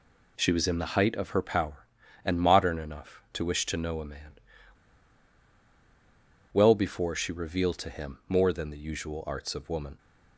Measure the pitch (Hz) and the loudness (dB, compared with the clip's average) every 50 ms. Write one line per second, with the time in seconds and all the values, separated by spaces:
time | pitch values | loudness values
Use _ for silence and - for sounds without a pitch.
0 | _ _ _ _ _ _ _ - - - 87 85 80 90 87 85 82 - - 101 | _ _ _ _ _ _ _ -2 0 2 2 2 0 0 -2 -2 -4 0 2 2
1 | 101 - - - 95 - - 95 - - - 87 80 73 71 - _ _ _ _ | 2 2 2 -2 -6 -2 -2 -2 -2 2 0 0 0 0 -6 -16 _ _ _ _
2 | _ - - - _ - 90 87 87 87 90 98 90 87 82 82 80 76 76 71 | _ -20 -20 -8 _ -2 0 4 6 8 8 8 6 4 -2 -2 -6 -8 -10 -12
3 | 71 - - - _ _ - - 85 85 87 - - - - 85 82 82 82 80 | -14 -16 -20 -20 _ _ -8 -4 -2 -2 -2 -2 -2 -4 -4 -4 -4 -4 -4 -4
4 | 76 73 73 73 73 73 - - _ _ - - - - - _ _ _ _ _ | -6 -8 -12 -14 -16 -18 -20 -20 _ _ -20 -20 -20 -20 -20 _ _ _ _ _
5 | _ _ _ _ _ _ _ _ _ _ _ _ _ _ _ _ _ _ _ _ | _ _ _ _ _ _ _ _ _ _ _ _ _ _ _ _ _ _ _ _
6 | _ _ _ _ _ _ _ _ _ _ - 98 104 113 113 101 101 87 - - | _ _ _ _ _ _ _ _ _ _ 4 6 8 8 8 6 2 -2 -2 -4
7 | 90 85 80 - - - 85 85 85 78 85 92 92 87 85 - - 82 - - | -4 -2 -2 -4 -6 -6 -6 -6 -8 -4 -2 0 0 0 0 -4 -10 -12 -10 -8
8 | 76 69 67 - _ _ 95 92 92 92 82 82 78 76 73 73 76 78 78 - | -10 -10 -10 -14 _ _ 2 4 4 4 2 -2 -6 -8 -8 -8 -8 -8 -6 -6
9 | - 78 76 78 - - 71 69 - - - 73 69 - 82 78 71 71 65 _ | -6 -8 -8 -8 -6 -6 -8 -6 -8 -8 -10 -8 -6 -6 -6 -6 -6 -8 -14 _
10 | _ _ _ _ _ _ _ | _ _ _ _ _ _ _